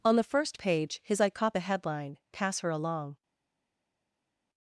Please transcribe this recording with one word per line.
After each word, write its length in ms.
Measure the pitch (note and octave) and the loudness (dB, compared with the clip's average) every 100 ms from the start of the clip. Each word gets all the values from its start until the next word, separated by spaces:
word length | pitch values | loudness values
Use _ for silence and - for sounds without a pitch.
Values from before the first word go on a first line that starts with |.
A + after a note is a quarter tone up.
On 120 | A3+ | 6
the 80 | A3+ | 4
first 360 | A3 C#4 D4+ - | 4 0 0 -4
page 440 | G3 D#3+ D#3 - | 0 0 0 -6
his 160 | - G3+ | -4 2
eye 100 | G3+ | 2
caught 280 | - A3 | 2 -2
the 60 | F#3 | -2
headline 580 | F3 F#3+ E3 D3+ C#3+ D3 _ | -2 -2 -2 -6 -8 -12 _
"Pass 280 | - F#3+ F#3+ | -4 -4 -2
Her 100 | F3 | -2
Along." 460 | D#3 E3 E3 C#3+ C#3+ _ _ _ _ _ _ _ _ _ _ _ _ _ _ | -2 -2 -4 -6 -12 _ _ _ _ _ _ _ _ _ _ _ _ _ _